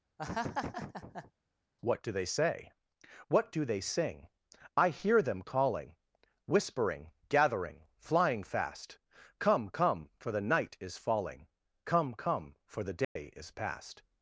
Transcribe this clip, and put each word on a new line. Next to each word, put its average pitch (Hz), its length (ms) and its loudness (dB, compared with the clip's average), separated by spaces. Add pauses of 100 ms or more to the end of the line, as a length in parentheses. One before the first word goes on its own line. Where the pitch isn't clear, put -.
(1800)
What 113 200 0
do 113 100 -6
they 92 140 0
say? - 480 -2 (540)
What 214 240 4
do 156 120 -2
they 110 160 0
sing? 92 480 -4 (480)
I 175 140 6
hear 208 320 2
them 98 220 -2
calling, 101 520 0 (520)
Whispering, 101 640 0 (160)
gathering, 110 560 2 (140)
flying 151 420 2
fast, - 560 -6 (400)
'Come, 139 320 2
come, 113 480 0
for 117 140 -4
the 104 100 2
night 123 380 0
is 92 180 -10
falling; 87 500 -2 (380)
Come, 151 300 2
come, 92 400 -4 (100)
for - 180 -6
the 92 100 -4
day 85 320 -4 (100)
is - 160 -16
past!' - 500 -10 (200)